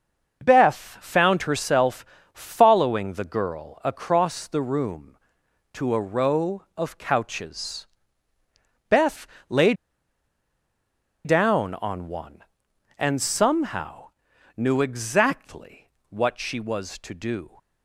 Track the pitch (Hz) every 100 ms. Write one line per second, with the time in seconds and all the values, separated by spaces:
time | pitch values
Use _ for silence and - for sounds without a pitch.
0 | _ _ _ _ - 254 180 - - -
1 | - 180 180 185 - 143 - 139 127 -
2 | - - _ - - - 226 214 135 110
3 | 98 92 90 113 92 80 76 - 143 -
4 | - 170 175 - - 151 127 143 123 80
5 | 69 64 _ _ _ _ _ - 127 113
6 | 101 113 131 151 170 196 _ - 165 -
7 | - 127 - - 80 - - - - _
8 | _ _ _ _ _ _ _ _ _ 240
9 | 311 - - - _ 127 180 226 _ _
10 | _ _ _ _ _ _ _ _ _ _
11 | _ _ - 165 220 190 98 92 104 92
12 | 85 85 76 71 _ _ _ _ _ -
13 | 143 139 - - 220 320 262 95 78 -
14 | - _ _ _ _ - 123 131 139 120
15 | 113 156 233 277 - - - - _ _
16 | _ 104 120 - - 123 110 107 92 -
17 | - 90 113 113 82 - _ _